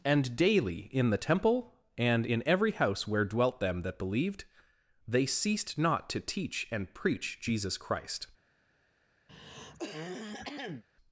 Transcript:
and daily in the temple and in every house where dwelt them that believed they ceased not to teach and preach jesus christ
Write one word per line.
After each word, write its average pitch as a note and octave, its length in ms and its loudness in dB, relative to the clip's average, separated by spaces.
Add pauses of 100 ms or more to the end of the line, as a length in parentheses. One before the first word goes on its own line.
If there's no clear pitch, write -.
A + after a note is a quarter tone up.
and C#3 320 2
daily D3+ 460 4 (100)
in B2+ 180 4
the G2+ 80 4
temple A3 580 2 (220)
and A#2 280 2
in A#2 220 0
every G3 260 4
house G#2+ 340 0
where G#2+ 180 2
dwelt A#2 380 0
them F2+ 220 0
that F2+ 160 -6
believed B2+ 480 -2 (640)
they B2+ 180 2
ceased - 520 -2
not D3+ 320 0
to G#2+ 100 -2
teach - 520 -6
and G2+ 240 -6
preach - 460 -2
jesus G2+ 380 -2
christ - 500 -6 (2750)